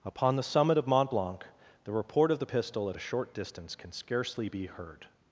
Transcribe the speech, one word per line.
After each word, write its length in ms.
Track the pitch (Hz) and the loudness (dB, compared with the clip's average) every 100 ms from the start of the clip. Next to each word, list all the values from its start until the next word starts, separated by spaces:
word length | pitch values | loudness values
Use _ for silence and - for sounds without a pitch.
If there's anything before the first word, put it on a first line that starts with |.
Upon 320 | 101 - 131 | -10 2 2
the 80 | 135 | 2
summit 340 | 123 151 151 156 | 2 4 6 4
of 100 | 127 | 6
Mont 240 | 135 139 | 4 4
Blanc, 360 | 117 92 92 - _ - _ | 0 -2 -6 -14 _ -20 _
the 60 | - | -4
report 400 | 107 104 147 160 | -4 0 4 4
of 80 | 147 | 2
the 80 | |
pistol 460 | 147 123 110 113 101 | 0 -2 -2 -4 -4
at 60 | 82 | -4
a 40 | |
short 320 | - 123 127 | -4 -4 -4
distance 420 | - 92 - 85 | -8 -8 -10 -14
can 180 | - 90 | -14 -14
scarcely 560 | - - 120 123 - | -14 -4 -2 -2 -4
be 200 | 104 98 | -4 -4
heard. 420 | 92 - 85 73 - _ _ | -8 -10 -14 -14 -20 _ _